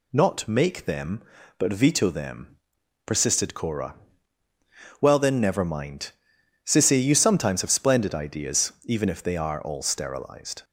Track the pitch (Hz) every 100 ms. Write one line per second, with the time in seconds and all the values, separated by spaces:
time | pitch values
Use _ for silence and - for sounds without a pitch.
0 | _ 131 180 - - 110 180 - - 73
1 | 73 107 - - - _ 95 101 139 165
2 | 98 76 69 60 71 _ _ _ _ _
3 | - 110 123 - - - 85 73 67 -
4 | _ _ _ _ _ _ _ - - -
5 | 143 143 139 135 101 98 87 78 71 71
6 | - _ _ _ _ _ - 156 143 135
7 | 131 147 226 190 104 92 - - 135 131
8 | 98 80 76 78 71 73 - _ - 113
9 | 101 82 90 85 80 76 - 71 - -
10 | 69 65 - - - - _